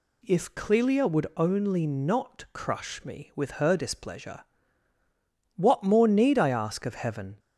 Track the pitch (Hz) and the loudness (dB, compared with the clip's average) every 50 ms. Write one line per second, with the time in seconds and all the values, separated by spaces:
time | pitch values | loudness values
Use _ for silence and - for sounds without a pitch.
0 | _ _ _ _ _ - 185 165 - - _ - - - 208 226 240 262 269 277 | _ _ _ _ _ 0 0 0 0 -6 _ -12 0 2 2 2 4 2 2 2
1 | 277 226 156 156 - - _ - 165 175 190 202 202 202 190 175 160 151 143 135 | 2 2 0 0 -2 -2 _ -2 0 0 0 0 0 0 0 0 0 0 -2 -2
2 | 135 151 208 262 - - _ - - _ _ - - - 110 - - - - - | 0 0 0 0 -2 -6 _ -20 -20 _ _ -8 -4 -4 -4 -6 -6 -12 -14 -12
3 | - 139 - - 147 _ _ - 143 131 - - 147 156 190 175 139 110 - _ | -12 -14 -14 -14 -16 _ _ -6 -6 -6 -4 -2 0 0 2 0 -2 -8 -8 _
4 | - 107 87 - - - - - - _ _ _ _ _ _ _ _ _ _ _ | -10 -12 -12 -12 -14 -14 -16 -16 -18 _ _ _ _ _ _ _ _ _ _ _
5 | _ _ _ _ _ _ _ _ _ _ _ - 170 226 - - - 190 208 226 | _ _ _ _ _ _ _ _ _ _ _ 0 2 2 2 4 2 4 6 6
6 | 233 220 202 202 233 277 285 247 175 139 127 117 107 107 - - - 127 - - | 6 6 6 4 4 4 4 4 2 2 2 0 -4 -4 -8 -8 -8 -8 -8 -4
7 | - 120 107 110 98 95 104 _ _ _ _ | -6 -6 -6 -6 -12 -14 -16 _ _ _ _